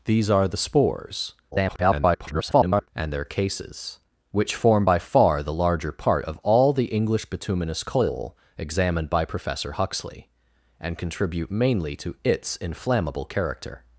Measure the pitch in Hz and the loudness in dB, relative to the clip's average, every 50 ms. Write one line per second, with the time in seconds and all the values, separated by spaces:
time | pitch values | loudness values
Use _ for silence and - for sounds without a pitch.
0 | _ - 110 113 107 101 104 98 98 95 92 - - - - 147 127 80 53 50 | _ 2 2 2 4 4 4 4 4 2 0 -4 -6 0 2 2 2 2 0 -4
1 | - - - - - - - _ _ _ - 98 95 92 - - 104 - 73 73 | -10 -12 -10 -10 -10 -10 -12 _ _ _ -2 -2 -2 -2 -2 2 2 2 2 4
2 | 71 90 85 _ - - 76 78 - - - 139 117 90 98 101 - _ _ - | 4 2 2 _ -4 -6 -4 -4 -4 2 4 4 4 4 2 0 -2 _ _ -6
3 | 80 76 73 71 71 - - - 98 98 - - - - - - - - - _ | -4 -4 -4 -4 -6 -4 -2 -2 -2 -2 -2 -6 -10 -12 -14 -14 -14 -16 -16 _
4 | _ _ _ _ _ _ - 101 107 - - - - 117 107 104 101 92 90 87 | _ _ _ _ _ _ -2 0 0 0 -2 2 4 6 6 6 6 4 4 2
5 | - - - 139 110 87 76 73 71 73 78 82 87 87 87 80 78 78 - - | 0 2 4 6 6 6 4 2 -2 -4 -2 2 2 2 2 0 -2 -6 -8 -2
6 | - 123 92 73 - - 82 - _ 104 107 123 131 143 143 131 120 - 110 107 | 0 0 0 0 0 -4 -8 -4 _ 4 4 6 6 4 4 2 -2 0 0 0
7 | 110 107 110 110 - _ - 92 - - 98 90 85 80 78 - - - - 135 | 0 0 0 -2 -2 _ -10 -8 -4 -2 -2 -2 -2 -4 -4 -6 -8 -2 0 0
8 | 113 80 62 62 57 57 _ _ _ _ _ - 82 76 80 92 92 90 85 82 | 2 2 0 -4 -8 -10 _ _ _ _ _ -10 -10 -4 0 0 0 2 0 -2
9 | 80 76 - 82 82 - - 92 - 78 69 - - 73 73 - 95 - - - | -2 0 0 0 0 -2 -6 -6 -6 -6 -6 -6 -8 -8 -4 -4 -4 -4 -4 -10
10 | - - - - - _ _ _ _ _ _ _ _ _ _ _ - 85 85 - | -10 -10 -14 -16 -20 _ _ _ _ _ _ _ _ _ _ _ -6 -6 -4 -4
11 | 90 85 - - 104 87 82 85 80 - 98 107 123 131 123 98 80 73 73 - | -6 -6 -2 -2 -2 -2 0 -4 -4 -4 -2 0 2 2 2 0 -2 -4 -6 -6
12 | - 87 - _ - - 160 - - - - - 101 85 82 - - 127 127 113 | -8 -10 -10 _ 0 0 0 0 -2 -10 -8 -6 -6 -8 -8 -6 -2 0 0 0
13 | 87 78 71 71 67 - - 101 90 73 65 - - - - - _ _ _ | 0 -2 -4 -6 -8 -4 -4 -4 -2 -2 -6 -8 -12 -14 -14 -14 _ _ _